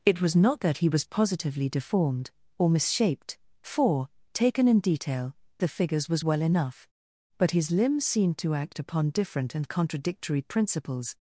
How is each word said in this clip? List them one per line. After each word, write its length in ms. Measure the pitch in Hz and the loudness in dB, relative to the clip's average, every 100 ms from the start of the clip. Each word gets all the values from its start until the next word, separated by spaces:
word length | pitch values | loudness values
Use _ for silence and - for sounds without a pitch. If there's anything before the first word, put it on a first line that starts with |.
It 160 | - 180 | 4 4
was 160 | 175 | 4
not 260 | 175 214 294 | 6 4 2
that 160 | 170 147 | -2 2
he 120 | 165 | 2
was 160 | 151 | 2
positively 640 | - - 214 170 151 139 139 | -2 -2 0 0 -4 -4 -2
deformed, 640 | 139 - 196 151 127 127 _ - - | -4 -2 0 0 -2 -8 _ -20 -2
or 140 | 175 | 2
misshaped, 680 | 165 - - 220 139 - - - _ | 2 0 0 0 0 -8 -18 -20 _
for, 480 | - - 254 139 135 _ _ | -8 0 2 2 -4 _ _
taken 340 | - 247 254 247 | 0 0 2 4
in 120 | 220 | 4
detail, 560 | 185 156 - 131 127 - - _ | 2 -2 -2 -4 -6 -10 -20 _
the 80 | 170 | -4
figures 420 | - 170 156 143 | -2 -2 -2 -2
was 160 | 160 | -2
well 180 | 160 151 | 0 0
enough. 460 | 160 175 131 - - _ _ _ _ _ | 2 0 -2 -6 -20 _ _ _ _ _
But 140 | - | 0
his 180 | 175 160 | 0 0
limbs 360 | 175 247 294 | 0 2 0
seemed 320 | - 226 185 160 | -2 0 0 0
to 180 | 160 | -2
act 240 | 147 147 - | -2 -4 -8
upon 300 | - 160 151 | -6 -2 0
different 460 | 175 196 143 127 | 0 -2 -4 -4
and 120 | 156 147 | -6 -4
contradictory 760 | - 165 143 175 175 - 143 | -2 -2 -2 -6 -6 -4 -4
principles. 760 | - 226 214 - - 127 123 - _ | -2 -2 -2 -4 -6 -8 -8 -14 _